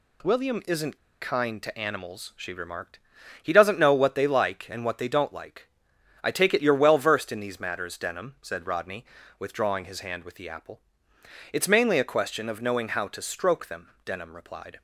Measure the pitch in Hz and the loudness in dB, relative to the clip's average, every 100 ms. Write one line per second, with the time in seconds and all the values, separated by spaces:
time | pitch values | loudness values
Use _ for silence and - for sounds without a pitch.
0 | _ _ 160 247 262 226 - 165 151 - | _ _ 0 0 0 -4 -2 -2 -2 -8
1 | _ _ - 127 120 107 113 110 104 101 | _ _ -4 -2 -2 -4 -10 -6 -6 -6
2 | 90 92 - - - 90 85 87 - - | -10 -14 -16 -12 -12 -10 -8 -10 -12 -20
3 | _ _ - - - 180 208 165 147 139 | _ _ -20 -12 6 8 8 6 6 6
4 | 135 135 143 131 92 98 - 117 117 110 | 4 2 2 2 0 -2 -12 -6 -6 -4
5 | 123 147 143 90 78 - _ _ _ _ | -2 0 -2 -6 -16 -20 _ _ _ _
6 | _ _ - - 185 175 143 143 147 151 | _ _ -4 2 2 4 4 6 8 6
7 | 147 139 - 110 101 92 92 87 87 - | 6 2 0 -8 -10 -8 -8 -6 -10 -8
8 | 90 85 120 _ - 92 85 87 85 101 | -8 -8 -14 _ -8 -8 -4 -6 -6 -14
9 | _ - - _ 98 - 104 98 92 95 | _ -20 -20 _ -10 -2 0 0 -6 -12
10 | 95 87 87 - 87 80 - 107 _ _ | -10 -10 -12 -14 -14 -14 -14 -20 _ _
11 | _ _ - - - 143 165 208 240 160 | _ _ -20 -20 -8 -4 2 4 4 2
12 | 123 117 - - 113 107 123 123 110 110 | 2 -2 -4 -6 -8 -4 -2 -2 -2 -4
13 | 101 - - - 190 165 - 85 85 _ | -6 -8 -12 0 2 2 -4 -14 -16 _
14 | - 92 82 85 - 85 85 - | -8 -8 -8 -16 -14 -14 -14 -18